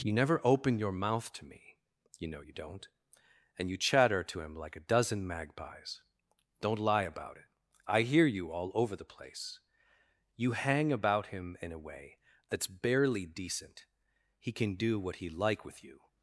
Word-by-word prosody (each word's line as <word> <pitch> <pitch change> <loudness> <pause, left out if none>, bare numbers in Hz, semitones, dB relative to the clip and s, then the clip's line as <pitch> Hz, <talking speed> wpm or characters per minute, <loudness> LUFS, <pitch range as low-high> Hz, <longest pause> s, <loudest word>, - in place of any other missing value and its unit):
You 105 - 0
never 135 +7 +4
open 130 -2 +4
your 105 -2 -1
mouth 105 +5 -2
to - - -12
me - - -21 0.5
you 85 - -5
know 80 -3 -10
you 70 - -19
don't; - - -12 0.7
and 90 +1 -3
you 95 - -4
chatter 105 -3 +5
to 90 - -7
him 75 -1 -11
like 80 -1 -11
a 80 - -14
dozen 110 +1 +2
magpies. 85 -4 -10 0.6
Don't 105 +1 -1
lie 105 -1 +3
about 85 -5 -9
it - - -22 0.4
I 110 - +5
hear 150 +8 +6
you 95 - -3
all 90 +2 -5
over 120 +2 +1
the - - -15
place. - - -11 0.7
You 125 +2 0
hang 140 +5 +2
about 105 -4 +2
him 90 -2 -10
in 85 - -8
a 80 - -11
way 70 -2 -16 0.3
that's - - -1
barely 120 +2 +2
decent 85 +1 -7 0.5
he - - -6
can 110 -4 -2
do 115 +2 0
what 90 -2 -6
he 90 - -8
like 105 +6 0
with - - -15
you. - - -20
105 Hz, 180 wpm, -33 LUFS, 90-120 Hz, 0.7 s, hear